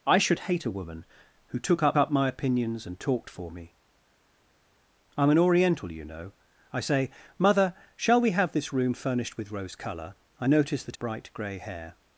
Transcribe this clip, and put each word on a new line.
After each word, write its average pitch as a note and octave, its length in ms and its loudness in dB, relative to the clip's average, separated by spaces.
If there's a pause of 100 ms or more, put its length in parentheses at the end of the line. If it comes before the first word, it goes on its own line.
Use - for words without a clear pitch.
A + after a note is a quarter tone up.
I D3+ 120 6
should F3+ 240 2
hate F3+ 240 -4
a A2+ 60 -2
woman E2 340 -8 (420)
who B2 120 -8
took E3 240 0
up D3 140 2
up C#3 140 2
my C#3 180 2
opinions B2 580 -2
and F2+ 140 -10
talked B2+ 300 -2
for E2+ 200 -12
me. E2+ 240 -16 (1400)
I'm C#3+ 120 4
an D3+ 100 6
Oriental, F3 520 4
you D#2+ 140 -10
know. E2 260 -12 (420)
I B2+ 80 -2
say, C3+ 300 0 (280)
mother, G3 360 4 (200)
shall A#3+ 240 4
we A#3 120 4
have F3+ 200 2
this D3 220 -2
room B2+ 200 2
furnished B2 440 -4
with G#2 140 -8
rose G2 240 -6
color? E2 400 -10 (240)
I B2+ 100 0
notice D3 380 2
that - 120 -12
bright A2+ 400 -8
gray G2+ 260 -6
hair." E2+ 400 -12 (180)